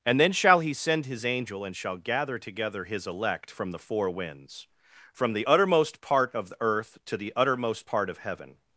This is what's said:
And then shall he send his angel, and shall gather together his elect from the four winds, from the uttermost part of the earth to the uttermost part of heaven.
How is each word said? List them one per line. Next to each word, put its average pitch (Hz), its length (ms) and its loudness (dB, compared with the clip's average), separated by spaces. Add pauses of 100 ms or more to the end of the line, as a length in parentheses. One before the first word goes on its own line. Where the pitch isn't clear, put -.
And 127 140 4
then 175 120 8
shall 185 300 6
he 156 120 -2
send 160 320 -2
his 123 180 -8
angel, 120 400 -4
and 92 120 -8
shall 92 220 -6
gather 123 420 -4
together 104 460 -6
his 98 200 -6
elect 95 460 -4
from 95 200 -6
the 85 80 -8
four 104 300 -2
winds, 78 580 -10 (460)
from 117 200 -2
the 104 120 -2
uttermost 160 540 4
part 131 340 0
of 101 160 -4
the - 120 -16
earth 107 360 -2 (100)
to 113 100 -4
the 101 180 -8
uttermost 123 500 0
part 101 260 -2
of 82 80 -10
heaven. 76 400 -10 (180)